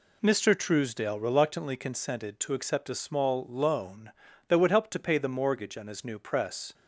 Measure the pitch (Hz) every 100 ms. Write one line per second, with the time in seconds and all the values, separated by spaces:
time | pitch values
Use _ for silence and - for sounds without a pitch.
0 | _ _ 208 214 - 202 - 156 135 113
1 | 107 104 113 135 151 170 151 127 135 123
2 | - 120 104 104 - 135 - 143 - 131
3 | - 147 135 127 - 123 151 143 95 101
4 | 110 _ - - _ 170 180 208 - 180
5 | - 151 135 131 139 131 104 113 104 104
6 | 123 107 - 139 95 - - -